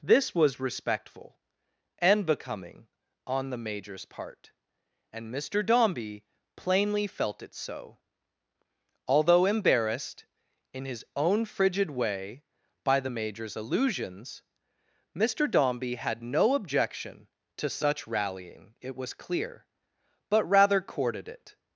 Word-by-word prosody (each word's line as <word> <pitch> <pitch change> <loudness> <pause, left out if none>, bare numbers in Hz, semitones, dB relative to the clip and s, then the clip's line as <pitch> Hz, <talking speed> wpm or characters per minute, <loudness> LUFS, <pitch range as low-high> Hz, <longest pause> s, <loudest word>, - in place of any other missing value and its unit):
This 260 - +5
was 150 -6 +3
respectful 130 -2 -5 0.6
and 200 +3 +5
becoming 105 - -4 0.4
on 135 +1 -2
the 125 - -4
Major's 105 -4 -7
part, - - -13 0.6
and 115 0 -9
Mister 150 +10 -1
Dombey 190 - +2 0.3
plainly 205 +3 +1
felt 105 - -4
it - - -15
so. - - -9 1.1
Although 165 +7 +6
embarrassed 135 - +1 0.5
in 130 +1 -7
his 125 -4 -7
own 190 +10 +2
frigid 195 -4 +1
way, 110 -2 -3 0.4
by 135 0 +4
the 130 -1 -5
Major's 110 -2 -5
allusions, 115 - -3 0.7
Mister 225 - +1
Dombey 125 -2 +1
had 115 0 -4
no 145 - +3
objection 180 - -2 0.3
to - - -2
such 145 0 -1
rallying, 95 +1 -5
it 130 0 -7
was 130 0 -7
clear, 445 +8 -5 0.6
but 215 +1 +4
rather 200 +1 +6
courted 190 - -4
it. 485 +2 -15
140 Hz, 115 wpm, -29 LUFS, -, 1.1 s, Although